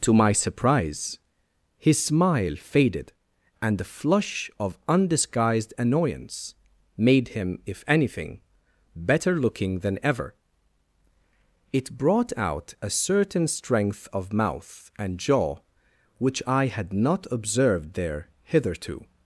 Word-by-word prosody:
To 125 -3 +4
my 110 -1 +7
surprise 80 -6 +1 0.6
his 155 -1 +5
smile 170 +3 +2
faded, 140 -5 +1 0.5
and 105 -3 0
the - - -4
flush 195 - -1
of 100 -5 -4
undisguised 125 - +2
annoyance 140 +6 -1 0.4
made 125 +3 +5
him, 90 -5 -5
if 95 -2 -10
anything, 145 -5 +1 0.6
better 160 - +2
looking 100 -6 -1
than 95 +1 -2
ever. 145 -2 -1 1.4
It 135 -1 -3
brought 215 - +2
out - - -4
a - - -5
certain 190 -3 +2
strength 115 -10 -1
of 95 -1 -6
mouth 110 0 -3
and 95 -3 -5
jaw 100 - +1 0.6
which 130 +2 0
I 135 +1 +2
had 105 -7 -6
not 135 - +1
observed 105 - +1
there 80 -5 -5 0.2
hitherto. - - -2
120 Hz, 115 wpm, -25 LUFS, 100-150 Hz, 1.4 s, my